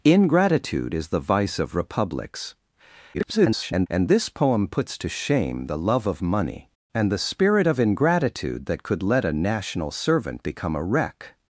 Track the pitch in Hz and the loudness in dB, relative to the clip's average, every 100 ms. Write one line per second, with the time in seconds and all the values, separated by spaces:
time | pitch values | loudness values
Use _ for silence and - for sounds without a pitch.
0 | 147 185 185 170 196 160 - 71 62 80 | 6 6 6 4 4 0 0 -4 -2 -4
1 | 78 87 71 101 101 - 73 85 85 - | -2 -4 0 0 0 -2 -4 -4 -4 -4
2 | 101 65 53 - - - _ _ - - | -4 -4 -10 -12 -14 -16 _ _ -20 -20
3 | - - - 220 156 107 - 95 90 90 | -10 -6 -2 2 4 2 -2 -2 0 2
4 | 90 214 - - 139 113 98 - 123 - | 4 2 0 0 0 2 0 -2 -6 -6
5 | 87 - - 143 71 64 65 78 92 123 | -8 -6 -2 0 0 -4 -6 -2 0 0
6 | 104 87 87 104 78 - - _ _ 117 | 0 -2 0 0 -2 -6 -18 _ _ 0
7 | 104 98 - - 190 208 170 127 110 98 | 0 0 -4 0 2 4 2 2 2 4
8 | 151 175 135 - 71 62 67 82 - 92 | 2 2 0 -2 -6 -6 -4 -6 -2 -2
9 | 92 127 90 76 92 110 - - 76 - | 0 0 0 0 0 -2 -4 -6 -6 -4
10 | - 160 82 62 - - 85 76 85 139 | -2 0 -2 -8 -8 -6 -4 -4 -2 -2
11 | 90 - - _ _ | -2 -8 -20 _ _